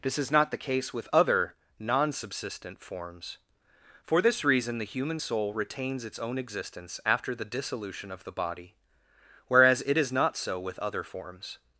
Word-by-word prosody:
This 135 +1 -2
is 145 -1 -2
not 150 0 +5
the - - -3
case 130 -2 -2
with - - -6
other - - +5 0.2
non 130 +7 +2
subsistent 110 -7 -8
forms. 85 -1 -10 0.7
For 165 +2 +3
this 230 -2 +3
reason 125 -4 +3
the 110 - -3
human 135 +9 -4
soul 105 -8 -2
retains 130 +4 -4
its 110 - -9
own 120 +3 -4
existence 100 -7 -7
after 125 - +2
the 115 -2 -6
dissolution 105 -4 -6
of 95 0 -12
the - - -10
body; 85 +1 -6 0.7
whereas 130 0 +8
it 140 +3 +2
is 140 -5 +2
not 130 - +2
so 90 - -3
with 95 0 -8
other 105 0 -3
forms. 90 0 -11
120 Hz, 175 wpm, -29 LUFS, 100-135 Hz, 0.7 s, whereas